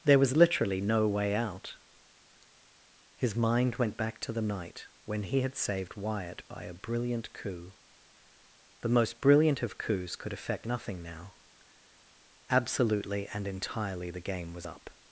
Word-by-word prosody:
There 140 -3 +9
was 135 -1 +4
literally 160 - +5
no 110 +1 +3
way 105 0 +1
out. 105 -4 -4 1.4
His 120 -4 -1
mind 120 +1 +3
went 115 -4 -1
back 110 0 -3
to - - -3
the 115 0 -2
night 100 -5 -5 0.2
when 105 0 -3
he 130 +8 +1
had 130 0 -2
saved 95 -2 -2
Wyatt 100 -4 -5
by - - -11
a 90 - -9
brilliant 115 +4 -3
coup. 90 -2 -9 1.1
The - - -2
most 115 -1 +3
brilliant 145 0 +7
of 120 - -3
coups 90 -5 -2
could - - -8
effect - - -5
nothing 115 -6 -4
now. 85 +3 -12 1.2
Absolutely 105 -5 +2
and 105 -1 -4
entirely 95 -2 -4
the 90 0 -9
game 90 -2 -5
was 85 0 -9
up. 85 -3 -12
105 Hz, 150 wpm, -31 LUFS, 95-120 Hz, 1.4 s, There